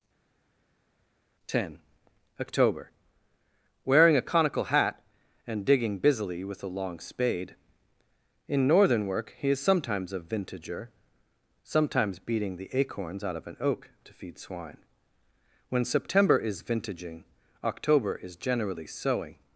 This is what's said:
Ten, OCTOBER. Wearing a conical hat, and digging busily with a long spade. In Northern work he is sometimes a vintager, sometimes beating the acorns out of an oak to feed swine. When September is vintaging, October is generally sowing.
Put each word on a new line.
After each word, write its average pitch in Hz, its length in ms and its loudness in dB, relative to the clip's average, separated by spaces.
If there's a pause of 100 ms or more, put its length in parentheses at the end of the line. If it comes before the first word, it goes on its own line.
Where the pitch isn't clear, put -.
(1400)
Ten, 85 340 -4 (600)
OCTOBER. 113 520 0 (960)
Wearing 151 320 6
a 120 40 4
conical 151 440 0
hat, 127 360 2 (440)
and 107 200 -4
digging 113 340 2
busily 95 440 0
with 98 200 -8
a 98 40 -6
long 92 320 -4
spade. 98 560 -4 (960)
In 139 180 2
Northern 139 400 4
work 98 300 -4
he 139 120 -2
is 139 120 0
sometimes 104 500 0
a 95 80 -4
vintager, 92 680 -6 (760)
sometimes 120 560 0
beating 104 380 -2
the 92 160 -10
acorns 98 500 -2
out 90 140 -4
of 80 100 -10
an 87 140 -10
oak 127 300 -2 (120)
to - 100 -20
feed 90 260 -14
swine. 85 400 -10 (920)
When 123 160 0
September 151 520 2
is 98 260 -4
vintaging, 87 600 -6 (380)
October 113 540 0
is 90 200 -12
generally 101 500 -2
sowing. 98 500 -4 (180)